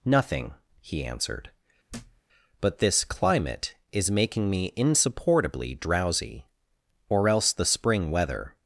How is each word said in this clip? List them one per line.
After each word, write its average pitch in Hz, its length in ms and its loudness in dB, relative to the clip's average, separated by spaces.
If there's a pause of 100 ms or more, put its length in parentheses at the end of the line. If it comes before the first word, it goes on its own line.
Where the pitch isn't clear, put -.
"Nothing," 123 500 0 (240)
he - 240 -6
answered. 60 480 -8 (1080)
"But - 180 0
this 104 240 2
climate 90 720 -2 (160)
is 95 180 -2
making 104 400 2
me 92 280 -2
insupportably 127 1000 0
drowsy; 87 720 -2 (640)
or 101 180 4
else 107 240 2
the - 140 -2
spring 98 460 0
weather." 69 440 -2 (100)